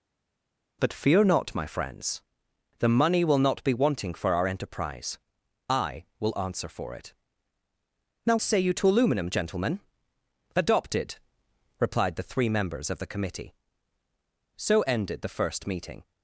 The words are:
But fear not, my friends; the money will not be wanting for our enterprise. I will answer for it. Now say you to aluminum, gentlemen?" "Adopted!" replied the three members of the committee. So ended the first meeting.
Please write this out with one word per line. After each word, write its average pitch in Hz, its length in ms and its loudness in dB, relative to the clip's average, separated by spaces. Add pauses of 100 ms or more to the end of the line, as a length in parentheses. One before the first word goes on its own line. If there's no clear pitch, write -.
(800)
But 131 140 0
fear 175 300 4
not, 180 300 2
my 76 120 0
friends; 67 560 -6 (560)
the 120 100 2
money 160 360 4
will 147 140 4
not 135 260 2
be 131 100 2
wanting 123 400 0
for 92 200 0
our 90 140 2
enterprise. 85 680 -8 (500)
I 82 380 -2 (120)
will 107 200 -2
answer 92 320 -6
for 60 240 -10
it. - 200 -16 (1120)
Now 226 140 2
say 202 200 0
you 180 140 2
to 196 140 2
aluminum, 175 400 2
gentlemen?" 90 520 -2 (760)
"Adopted!" 175 640 0 (640)
replied 98 340 2
the - 80 -8
three 123 260 0
members 90 420 -2
of 92 80 -4
the 90 80 -8
committee. - 480 -8 (1000)
So 214 260 2
ended 101 420 -2
the 92 80 -6
first - 360 -4
meeting. 82 380 -6 (200)